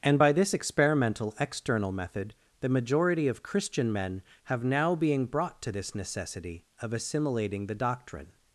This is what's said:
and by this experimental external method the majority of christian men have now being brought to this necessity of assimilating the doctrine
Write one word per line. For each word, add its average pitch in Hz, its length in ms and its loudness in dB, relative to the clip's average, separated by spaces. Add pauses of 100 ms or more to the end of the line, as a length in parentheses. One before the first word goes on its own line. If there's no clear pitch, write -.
and 143 160 6
by 147 140 8
this 190 240 4
experimental 135 840 2
external 110 520 0
method 95 420 -6 (260)
the 135 80 -2
majority 143 600 2
of 117 160 -4
christian 143 480 -2
men 95 300 -2 (220)
have 123 200 -4
now 147 320 2
being 147 300 2
brought 151 360 -4
to 120 100 -6
this 98 240 -6
necessity 87 720 -8 (180)
of 113 120 -6
assimilating 113 720 -2
the 107 100 -6
doctrine 120 520 -6 (260)